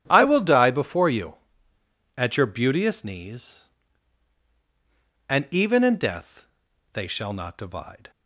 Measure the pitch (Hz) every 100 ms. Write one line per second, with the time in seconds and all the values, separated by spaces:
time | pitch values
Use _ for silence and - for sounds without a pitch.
0 | - 185 269 294 175 135 123 131 139 175
1 | 175 117 82 - _ _ _ _ _ _
2 | _ - 123 - 123 95 127 147 220 -
3 | 107 92 90 117 - - - _ _ _
4 | _ _ _ _ _ _ _ _ _ _
5 | _ _ - 139 139 180 208 247 247 214
6 | 110 87 - - _ _ _ _ _ -
7 | 92 - 104 98 85 - 95 87 - -
8 | - _